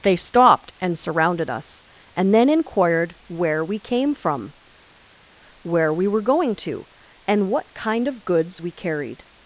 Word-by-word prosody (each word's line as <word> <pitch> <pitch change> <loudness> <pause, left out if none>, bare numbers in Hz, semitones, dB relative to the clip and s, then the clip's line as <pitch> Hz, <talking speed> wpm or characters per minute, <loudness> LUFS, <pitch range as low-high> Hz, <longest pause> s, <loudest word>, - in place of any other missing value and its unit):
They 195 -2 +5
stopped 245 +8 +5
and 180 -2 -2
surrounded 160 +1 0
us, - - -5 0.3
and 190 +3 +2
then 235 +4 +7
inquired 175 - +1
where 165 -3 -1
we 205 +6 -4
came 255 +6 -1
from, - - -4 1.1
where 165 -3 +1
we 180 +5 0
were 215 +1 0
going 265 - +2
to, - - -8 0.4
and 205 -1 +2
what 280 +7 -3
kind 230 +3 -2
of 255 -7 -6
goods 170 -1 -1
we 175 +1 -8
carried? 155 -5 -6
185 Hz, 150 wpm, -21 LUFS, 170-230 Hz, 1.1 s, then